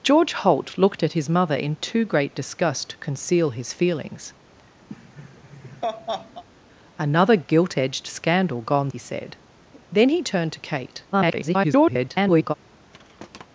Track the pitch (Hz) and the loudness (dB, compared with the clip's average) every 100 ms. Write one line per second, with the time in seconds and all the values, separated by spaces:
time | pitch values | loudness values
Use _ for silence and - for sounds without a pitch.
0 | - 294 339 - 196 139 - - 196 - | 4 4 4 2 2 2 0 0 0 2
1 | 156 165 139 175 175 139 147 156 - 226 | -2 -2 0 0 2 0 -2 -6 -2 -2
2 | 226 156 143 - 139 - 165 131 - - | 0 0 0 -6 -10 -2 -2 -2 -10 -10
3 | - 139 - 175 156 113 120 - 180 156 | -8 -8 0 2 2 -2 -10 -2 -2 -2
4 | - - - - _ - - _ - - | -8 -14 -18 -20 _ -20 -20 _ -20 -20
5 | - 147 - - - - - - 233 214 | -18 -20 -20 -20 -20 -20 -20 -8 -8 -6
6 | - 202 - - - - _ - - - | -8 -8 -10 -20 -20 -20 _ -20 -20 -6
7 | 143 160 196 214 127 160 175 - 131 131 | 0 2 4 4 4 2 2 0 -2 -4
8 | - - 165 180 185 120 113 143 139 - | -12 -6 0 0 0 -4 0 0 0 -6
9 | - 123 127 - - - - - - 185 | -10 -10 -10 -18 -20 -20 -20 -20 -2 2
10 | 254 339 262 185 165 - - 143 123 - | 4 2 0 -2 -2 -6 -6 -6 -6 -16
11 | - 196 170 - 143 185 196 254 320 - | -2 2 2 0 0 2 4 4 4 2
12 | 127 - 202 165 - 151 - - - - | -2 0 4 4 2 -6 -8 -20 -20 -20
13 | - - - - - | -20 -20 -20 -20 -20